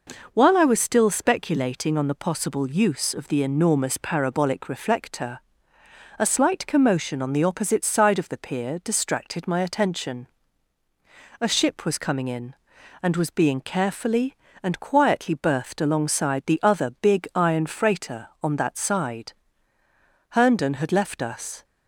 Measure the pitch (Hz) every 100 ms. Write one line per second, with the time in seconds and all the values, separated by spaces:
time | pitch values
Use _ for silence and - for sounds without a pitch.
0 | - - - - 285 381 302 220 - 240
1 | 214 - - 240 - 147 127 123 160 156
2 | 143 143 - 151 - 139 135 151 220 135
3 | - - 147 147 135 143 170 147 131 -
4 | - 160 131 139 143 131 - 131 - 226
5 | - - 123 123 _ _ _ _ _ -
6 | - - 208 - 285 381 - 294 262 175
7 | - 135 131 143 175 180 214 220 - -
8 | 208 202 - 131 - 131 120 170 - -
9 | - - - 175 175 175 180 - 202 175
10 | - 123 127 _ _ _ _ _ _ _
11 | _ - - - 226 - 311 - 160 -
12 | - 139 127 123 120 - _ _ - -
13 | 180 170 170 - 156 131 - 185 196 -
14 | 240 233 262 _ _ - 190 170 - 285
15 | 277 151 - 160 170 135 - - 151 156
16 | 151 - 147 135 - 160 208 208 123 -
17 | 208 196 - 180 170 160 160 - 220 185
18 | - 117 - _ 156 147 123 - - 202
19 | 135 117 - _ _ _ _ _ _ _
20 | _ _ _ 240 247 226 139 139 156 190
21 | 202 - 120 117 - - _ _